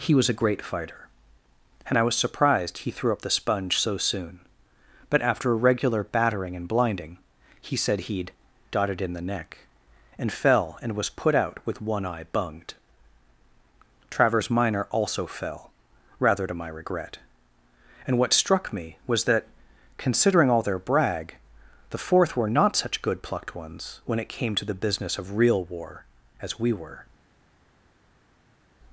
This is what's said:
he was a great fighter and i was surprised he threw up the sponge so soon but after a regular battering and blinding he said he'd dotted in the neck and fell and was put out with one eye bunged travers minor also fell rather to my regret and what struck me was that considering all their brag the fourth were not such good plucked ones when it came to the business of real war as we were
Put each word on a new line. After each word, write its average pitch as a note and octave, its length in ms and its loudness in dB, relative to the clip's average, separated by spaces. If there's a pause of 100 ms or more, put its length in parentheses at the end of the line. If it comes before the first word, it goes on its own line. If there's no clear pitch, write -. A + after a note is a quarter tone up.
he D#3 140 4
was B2+ 140 6
a A#2 40 0
great G#2+ 300 0
fighter - 460 -8 (760)
and - 100 -2
i A#2 60 6
was A#2 160 2
surprised A2+ 640 2
he - 100 -6
threw A2+ 240 0
up G#2 120 -2
the G2+ 60 -6
sponge G2 520 0
so G#2 160 -2
soon F2+ 420 -4 (720)
but D3 100 2
after A#2+ 300 0
a A#2 60 4
regular A#2+ 480 4
battering G#2+ 500 0
and F2 140 -8
blinding G2 500 0 (420)
he - 140 -6
said G#2 280 -2
he'd F#2 280 -6 (400)
dotted G2+ 300 0
in F2+ 140 -2
the E2+ 60 -8
neck F2 460 -8 (500)
and A#2+ 140 -2
fell A2 500 2
and A#2 140 -6
was G2+ 160 -2
put D3+ 240 0
out F#2+ 320 0
with A2+ 140 -6
one G#2 260 -2
eye E2 240 -8
bunged E2 440 -4 (1300)
travers A2+ 400 2
minor A2+ 360 0
also G2+ 420 -4
fell - 460 -10 (480)
rather G2 260 2
to F2+ 80 -6
my E2+ 140 -8
regret D#2+ 500 -8 (880)
and B2+ 120 0
what B2 140 2
struck - 400 2
me E2 320 -10
was A#2 200 0
that A2+ 240 2 (480)
considering D#3 520 4
all A#2 140 4
their F#2+ 160 -2
brag G2+ 600 -2 (520)
the - 80 -6
fourth F3+ 380 2
were A2+ 120 2
not D3+ 280 2
such - 260 -4
good F#2+ 180 0
plucked - 360 -8
ones D#2+ 480 -12
when A2+ 160 -2
it - 80 -8
came A2 260 -4
to G2+ 100 -4
the G2+ 100 -4
business G2 440 -2
of G2 180 -6
real A2 280 6
war E2 400 -10 (360)
as - 160 -8
we A#2 160 0
were E2 360 -10 (1800)